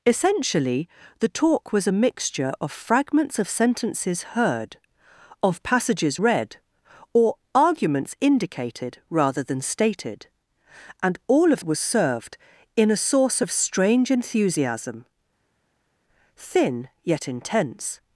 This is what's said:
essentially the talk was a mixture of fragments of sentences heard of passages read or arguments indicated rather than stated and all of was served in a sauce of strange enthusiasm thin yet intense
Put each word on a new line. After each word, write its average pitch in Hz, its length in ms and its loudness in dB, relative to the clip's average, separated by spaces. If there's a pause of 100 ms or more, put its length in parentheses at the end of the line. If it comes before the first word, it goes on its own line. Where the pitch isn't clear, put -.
essentially 175 840 0 (300)
the - 100 0
talk - 420 0
was 202 140 0
a 208 60 2
mixture 190 680 0
of 151 120 -4
fragments 277 680 0
of 208 100 0
sentences 233 760 -2
heard 131 540 -2 (680)
of 185 180 0
passages 180 580 0
read 180 400 0 (560)
or 233 220 4 (180)
arguments 240 680 2
indicated 175 760 -2 (100)
rather 143 340 0
than 135 180 -4
stated 185 680 -4 (760)
and 185 240 -2
all 320 240 4
of 208 140 0
was 156 160 -2
served 139 600 -2 (380)
in 214 140 4
a 214 60 2
sauce 262 460 0
of 180 80 -4
strange 233 600 0
enthusiasm 151 920 -2 (1300)
thin 131 540 -2 (140)
yet 160 260 -2
intense 131 720 -6 (140)